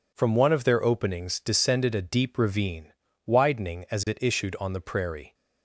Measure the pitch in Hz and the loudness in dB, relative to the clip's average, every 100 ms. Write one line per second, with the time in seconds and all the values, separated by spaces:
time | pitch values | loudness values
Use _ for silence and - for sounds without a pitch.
0 | _ - 120 110 143 156 127 120 117 120 | _ -2 2 4 4 4 2 2 2 0
1 | 101 87 90 - - 107 - 127 127 107 | -2 -4 -6 -6 -2 0 0 0 0 -2
2 | 90 123 127 - 110 98 98 82 78 _ | 0 0 0 0 0 0 -2 -6 -14 _
3 | _ _ - 120 143 127 90 87 92 104 | _ _ 2 4 4 0 -6 -8 -6 -4
4 | 104 107 123 - 98 - 95 92 - 104 | -4 -2 -2 -2 -4 -6 -6 -6 -6 -4
5 | 90 78 71 _ _ _ | -4 -6 -14 _ _ _